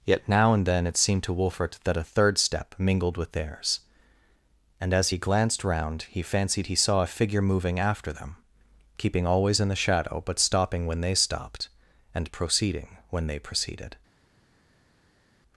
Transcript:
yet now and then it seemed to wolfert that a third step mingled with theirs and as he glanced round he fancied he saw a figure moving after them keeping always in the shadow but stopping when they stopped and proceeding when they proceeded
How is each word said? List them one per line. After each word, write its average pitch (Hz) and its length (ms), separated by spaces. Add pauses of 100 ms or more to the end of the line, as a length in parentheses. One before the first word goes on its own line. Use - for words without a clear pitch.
yet - 220
now 110 260
and 101 120
then 87 220
it 82 100
seemed 98 260
to 90 120
wolfert 90 480
that 87 140
a 82 60
third 104 340
step - 400
mingled 92 400
with 82 160
theirs - 480 (960)
and 92 140
as 92 160
he 92 100
glanced 104 480
round 80 440
he - 140
fancied 98 440
he 92 100
saw 98 260
a 87 40
figure 104 340
moving 92 380
after 101 340
them 73 240 (600)
keeping 90 300
always 98 320
in 101 100
the 98 60
shadow 85 500
but 87 140
stopping 90 480
when 82 140
they 92 140
stopped - 540 (460)
and 85 160
proceeding - 680 (120)
when 82 180
they 73 120
proceeded - 580 (1600)